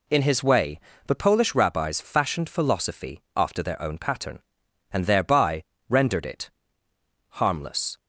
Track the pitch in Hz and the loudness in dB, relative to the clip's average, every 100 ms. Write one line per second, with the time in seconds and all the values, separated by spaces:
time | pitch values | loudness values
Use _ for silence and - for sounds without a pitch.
0 | _ 147 139 131 139 123 76 76 _ - | _ 0 2 2 4 2 2 -8 _ -20
1 | - 139 202 214 226 131 98 82 78 78 | -4 0 2 4 2 2 2 2 -2 -4
2 | - 147 143 - 165 - 147 95 - - | -2 -2 -2 -4 -4 -2 0 0 -2 -6
3 | 69 71 _ - 82 - 85 - 78 78 | -12 -14 _ -2 -2 -2 -6 -6 -6 -6
4 | - 135 - - _ _ _ _ _ 95 | -6 -6 -8 -12 _ _ _ _ _ -4
5 | 90 98 87 139 95 80 - _ _ 123 | 2 2 4 2 2 -2 -10 _ _ 2
6 | 135 92 69 - - _ _ _ _ _ | 2 0 -4 -12 -14 _ _ _ _ _
7 | _ _ _ - 107 82 71 - - - | _ _ _ -2 0 0 -4 -4 -4 -6